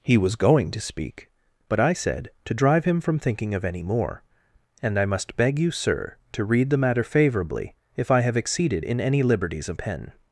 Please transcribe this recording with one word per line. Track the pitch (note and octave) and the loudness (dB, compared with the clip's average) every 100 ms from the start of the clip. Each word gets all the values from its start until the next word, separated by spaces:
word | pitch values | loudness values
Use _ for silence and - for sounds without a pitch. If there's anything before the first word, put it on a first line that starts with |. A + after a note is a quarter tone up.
He | - A#2 | 4 4
was | F#2+ | 4
going | A2 G2 D3+ E2 | 4 4 4 2
to | A2 | -6
speak; | - - D2 - - _ _ _ _ | -8 -8 -8 -10 -20 _ _ _ _
but | G#2+ | 0
I | C#3 | 2
said, | F3+ - B1+ - _ | 0 -4 -4 -10 _
to | - | -8
drive | A#2 C3+ D#3+ | 2 4 4
him | E3 F3 | 2 0
from | E3 D#3 | 0 -2
thinking | C3+ G#2+ G#2 | -2 -4 -4
of | G2+ | -2
any | F#2 F2 | -4 -6
more, | E2+ A#2 F#2+ - _ _ _ _ _ _ | -2 -2 -2 -6 _ _ _ _ _ _
And | A#2 G2+ | -2 0
I | |
must | G2 G2 - | 0 -2 -4
beg | - B2 C#3+ | 0 0 2
you, | E3+ | -2
sir, | - - C2+ - - _ | -2 -2 -2 -4 -14 _
to | - | -6
read | G#2 A#2+ C3 | 0 0 2
the | C#3 | 2
matter | B2+ A#2+ | 2 0
favourably, | A2+ D3+ D3+ A2+ D#2+ A#1 G1+ _ _ | 0 2 4 2 -4 -6 -8 _ _
if | - B2 | -8 2
I | B2+ | 2
have | B2 | 2
exceeded | A#2 - - E3+ F2+ | -2 -2 -2 0 -2
in | - A#2+ | -2 -2
any | A#2+ C#3+ | 0 2
liberties | B2 G#2+ F2+ D#2+ D2 | 2 2 0 -4 -6
of | |
pen. | E2+ A2 D#2 A1 - _ | -6 -6 -8 -10 -18 _